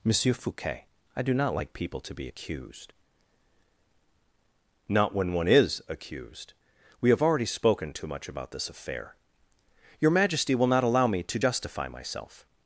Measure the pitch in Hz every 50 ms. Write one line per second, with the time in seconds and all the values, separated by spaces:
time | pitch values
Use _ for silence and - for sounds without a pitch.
0 | _ 113 107 - - 127 117 - - - - - - 78 64 - - _ _ _
1 | _ _ _ - 127 131 127 131 143 127 76 76 73 - _ - 85 - - 73
2 | - - 71 69 67 62 _ - - - 80 67 62 53 - - - - _ _
3 | _ _ _ _ _ _ _ _ _ _ _ _ _ _ _ _ _ _ _ _
4 | _ _ _ _ _ _ _ _ _ _ _ _ _ _ _ _ _ - 101 107
5 | 104 - - 98 92 90 87 87 85 87 117 143 113 80 - - - - 82 -
6 | - - 78 67 62 58 - - - - _ _ _ _ _ _ _ - - _
7 | - 120 120 - 147 165 160 135 117 - - - - 113 104 - - 76 69 -
8 | - 78 71 69 - - 73 69 65 - - 67 - - 71 - - 78 67 58
9 | 53 - - _ _ _ _ _ _ _ _ _ _ _ _ _ _ - - _
10 | 151 156 170 185 196 190 165 139 - - 135 120 127 123 127 131 123 117 120 127
11 | 127 117 101 90 85 - - 113 120 127 120 - - - - - 69 64 60 64
12 | 64 - - - - - - - - _ _ _ _